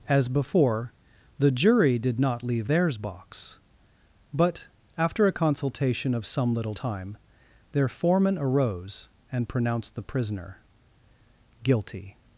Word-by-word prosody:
As 140 -3 +4
before, 125 - +1 0.5
the 140 0 +5
jury 145 - +5
did 125 +1 -2
not 125 -3 +1
leave 120 -3 -2
theirs 160 -3 +2
box; 95 -3 -10 0.7
but, 170 +4 +1 0.3
after 165 +6 +3
a 195 - +3
consultation 140 -5 0
of 115 -3 -4
some 125 -4 0
little 110 -2 -3
time, 105 -2 -6 0.6
their 140 -2 +2
foreman 190 +7 +2
arose, 120 - -1 0.2
and 120 -3 -2
pronounced 115 -2 -2
the 120 - -7
prisoner 105 -7 -5 1.0
Guilty. 105 -4 -1
125 Hz, 120 wpm, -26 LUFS, 110-145 Hz, 1.0 s, the